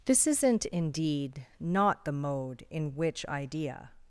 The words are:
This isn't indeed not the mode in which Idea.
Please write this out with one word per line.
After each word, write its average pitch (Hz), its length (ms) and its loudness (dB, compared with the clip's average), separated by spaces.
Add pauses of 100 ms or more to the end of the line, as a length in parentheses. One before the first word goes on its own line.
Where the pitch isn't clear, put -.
This - 200 6
isn't 269 400 4
indeed 147 800 -2 (140)
not 185 460 2
the 151 60 0
mode 139 600 -4
in 151 240 -4
which 156 320 -2
Idea. 143 640 -6 (180)